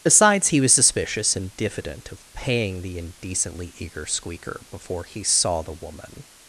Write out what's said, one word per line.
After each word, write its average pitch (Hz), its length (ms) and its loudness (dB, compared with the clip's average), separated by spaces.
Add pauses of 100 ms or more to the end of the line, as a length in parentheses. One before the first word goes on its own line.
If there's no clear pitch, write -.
Besides 202 440 6
he 143 160 4
was 131 100 6
suspicious - 640 2
and 92 220 -6
diffident - 520 -6
of - 220 -18
paying 107 480 -2
the 90 180 -8
indecently 87 800 -6
eager 76 280 -10
Squeaker - 640 -8
before 90 340 -8
he 104 200 -12
saw 85 380 2
the 80 120 -10
woman. - 500 -14 (240)